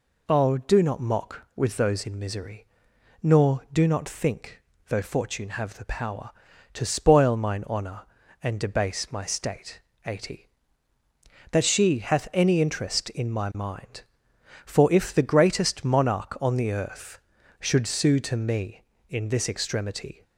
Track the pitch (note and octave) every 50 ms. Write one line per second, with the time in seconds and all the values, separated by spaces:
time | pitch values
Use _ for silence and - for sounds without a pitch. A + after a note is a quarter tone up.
0 | _ _ _ _ _ - D#3 D3 C#3 C3 C3+ C3 B2+ - G3 G3+ F3+ D#3 B2 -
1 | B2+ A2+ A2+ G#2+ - - - - - _ _ - C#3 A#2 - - A2+ G#2 G2+ G2
2 | - G#2 G2+ G2+ G2+ G2 G#2 G#2 F2+ F#2+ G#2 - _ _ _ _ _ _ _ _
3 | _ _ _ _ - D#3 D#3+ D3+ C#3+ C#3 C3+ C3 - _ C#3 D#3+ D#3+ E3 D#3+ A#2
4 | D3 - - - - D3+ G#2 - - - - _ _ _ _ _ _ _ A#2+ G#2
5 | G2 - - C#3 G#2+ - - - G#2 G2 - - A2 G2 - - G#2 - - -
6 | B2 G#2+ G2+ G#2 - - _ _ _ _ _ - _ _ _ - A#2 - - -
7 | _ D#3+ D#3 D3 C#3 B2+ A#2 A2+ A2 G#2 G2+ G2+ G#2 - A2+ G#2 G2+ F#2+ F#2 F#2+
8 | - _ _ _ _ _ - _ - B2+ A2 G#2 A2+ G2+ G2+ A#2 G#2 F#2+ - -
9 | - - - G2+ F#2+ - - - - A#2+ G2 - _ - - - _ _ _ _
10 | _ - G#2 G2 - - - - _ _ _ _ _ _ _ _ _ _ _ _
11 | _ _ _ _ _ _ _ - - - - D#3+ - - - - G3+ F#3+ D3 A#2
12 | G2+ - D#3 D3 - - - F#3 F3+ F#3 F3+ E3 D#3 D#3 - - G#2 - - -
13 | - - - - B2 A#2 A2+ A2 G2+ G2+ G2+ G2+ G2+ G2+ F#2+ - - _ - -
14 | - _ _ _ _ _ _ _ _ _ - - - - - - D3 D3 E3 F#3
15 | - - - E3+ C3+ - D3+ D3+ D#3+ F#3 - - F3+ - - - - C3 B2+ C3+
16 | C3+ B2 G#2 F#2+ - - - - C#3 B2+ B2 B2 A#2+ A2 G2+ G2+ F#2+ - - -
17 | - - - - _ _ _ _ _ _ _ _ - - - C3+ A#2 - - -
18 | - D3+ C#3 C3+ - - B2+ A#2 A2 A2+ A2+ G#2+ F#2+ G2+ A2 - _ _ _ _
19 | _ _ C3+ A2+ G#2+ G#2+ B2+ A#2+ - - G2+ - - - - A2 G2+ G2+ - -
20 | - - - _ _ _ _